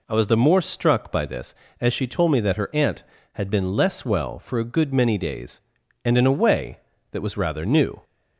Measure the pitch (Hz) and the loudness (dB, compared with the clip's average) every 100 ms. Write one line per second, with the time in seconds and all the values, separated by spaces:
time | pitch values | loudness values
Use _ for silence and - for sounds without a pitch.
0 | _ 113 104 113 135 185 - - 165 117 | _ 0 2 4 4 4 0 -2 0 0
1 | - 85 73 64 58 - _ _ 120 - | 0 -4 -2 -6 -10 -18 _ _ -2 -2
2 | 127 - 170 135 104 95 101 147 135 80 | -4 0 2 2 2 0 -2 0 0 -2
3 | _ _ _ - 98 101 92 104 185 - | _ _ _ -8 -2 0 0 0 0 -2
4 | 127 92 67 58 - 120 117 160 151 131 | -2 -2 -2 -8 -6 -4 -2 -2 0 2
5 | 120 104 85 60 62 - _ _ _ _ | 2 0 -4 -6 -12 -16 _ _ _ _
6 | 120 123 131 143 226 95 62 - _ _ | 0 2 2 2 2 2 -2 -14 _ _
7 | _ - 98 - 85 73 87 156 110 - | _ -6 -4 -2 -2 -2 0 2 2 -4
8 | _ _ _ | _ _ _